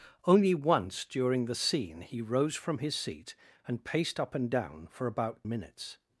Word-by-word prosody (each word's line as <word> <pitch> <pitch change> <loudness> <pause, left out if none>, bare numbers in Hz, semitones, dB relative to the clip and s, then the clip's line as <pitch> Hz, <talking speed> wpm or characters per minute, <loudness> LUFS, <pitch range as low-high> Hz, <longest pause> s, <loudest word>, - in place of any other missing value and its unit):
Only 185 0 +8
once 145 - +2
during 125 -2 +1
the 120 +1 -4
scene 85 -6 0
he 115 +6 -8
rose 130 +7 +1
from 165 -4 -3
his 150 -1 -2
seat 75 - -5 0.3
and 120 -2 -5
paced 160 +1 -1
up - - -3
and 125 -5 -1
down 85 - -3
for 125 +10 -5
about 115 -1 -4
minutes. 115 -2 -8
125 Hz, 175 wpm, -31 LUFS, 110-150 Hz, 0.3 s, Only